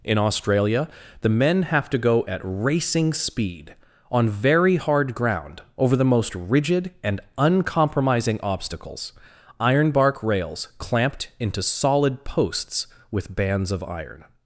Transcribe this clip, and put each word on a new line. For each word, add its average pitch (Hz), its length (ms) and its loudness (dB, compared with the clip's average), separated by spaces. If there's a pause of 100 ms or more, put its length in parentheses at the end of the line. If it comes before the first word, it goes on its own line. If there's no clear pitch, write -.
In 110 140 0
Australia 104 720 2 (320)
the 117 80 2
men 147 340 4
have 151 280 -2
to 131 60 0
go 117 300 2
at 95 160 -6
racing 147 680 0
speed, 87 640 -6 (360)
on 117 180 2
very 151 460 4
hard 143 400 0
ground, 85 460 -2 (160)
over 131 180 4
the 127 80 2
most 120 320 2
rigid 147 680 0
and 101 200 -2 (160)
uncompromising 139 1040 2
obstacles - 720 -8 (480)
ironbark 139 640 2
rails 90 460 -2 (100)
clamped - 600 -2
into 101 220 -4
solid 139 640 0
posts - 640 -4 (240)
with 95 240 -6
bands 95 360 -2
of 92 120 -4
iron. 78 420 -10 (200)